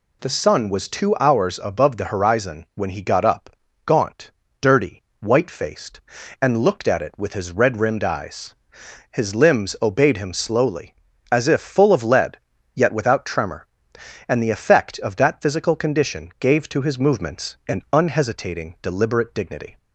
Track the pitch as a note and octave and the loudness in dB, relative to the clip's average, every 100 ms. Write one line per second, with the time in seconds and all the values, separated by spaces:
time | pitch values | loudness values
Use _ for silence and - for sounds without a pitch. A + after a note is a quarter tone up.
0 | _ _ C3+ - G#3 F#3 G#2+ F#2+ - - | _ _ -8 0 2 2 0 -4 -6 -4
1 | G3+ G#3 C#3+ B2+ F#2 - G2+ G2+ C#3+ G#2+ | -2 2 4 4 0 -4 -8 2 2 2
2 | F#2 G2+ G#2 A2+ F#2 D#2 - - G2 F#2+ | -6 0 2 0 -4 -12 -16 -8 -6 -6
3 | G2 F#2+ G#2+ - - _ _ _ - D#3 | 0 2 2 0 -8 _ _ _ 0 0
4 | - - - _ _ _ C3+ C3+ F#2+ - | 0 -8 -20 _ _ _ 2 2 0 -12
5 | _ _ G2+ C3+ F3 - D#2+ - - - | _ _ 2 2 0 -8 -10 -10 -18 -20
6 | _ - - - C3 A2+ C#3 - - E2+ | _ -20 -20 -2 0 2 0 0 -2 -2
7 | D#2 - G2+ G2+ F2 F2 B2+ A2 A2 A2 | -4 -8 -8 -8 -8 0 0 2 -2 0
8 | G2 D2+ - - - _ _ - - - | -4 -4 -8 -16 -18 _ _ -20 -20 -20
9 | _ - G#2 G#2 D#3+ B2+ G2 - A2+ G2 | _ -6 -4 4 4 4 -2 -4 -2 2
10 | D3 G#2 G2 - - A2+ B2+ E2 - _ | 2 2 -6 -8 -4 0 0 -4 -14 _
11 | _ _ _ B2 B2 C#3 - - G#3 E3 | _ _ _ 0 2 0 0 4 6 4
12 | A2+ B2+ D#2 - _ _ _ - A#2 G#2+ | 4 2 2 -6 _ _ _ 0 0 2
13 | B2 C3+ - - G2+ D2+ _ _ _ - | 0 0 0 -4 -4 -8 _ _ _ -20
14 | - - - B2 A2+ G#2 - A#2 - - | -20 -18 -2 0 0 -2 4 2 2 -10
15 | A#2 G2 C#3 - D3+ D3+ F3 D#3 D#3 D3+ | -8 0 0 2 -4 0 -2 0 0 0
16 | C#3 E2 E2 _ B2 D#3 - C#3+ C#3+ B2+ | -2 -4 -14 _ 2 2 0 -4 -4 0
17 | C#3+ A#2 D#2+ C2+ - - - G#2 _ D3 | 0 0 -6 -8 -14 -12 -8 -8 _ 2
18 | E3+ D#3 A#2+ G#2 F#2+ E2 D#2+ - F#2+ F#2 | 2 0 -2 -4 -8 -8 -10 -10 -8 -2
19 | A2+ A#2 A2+ - F#2+ D#2 - _ _ | 0 0 -2 -6 -8 -10 -14 _ _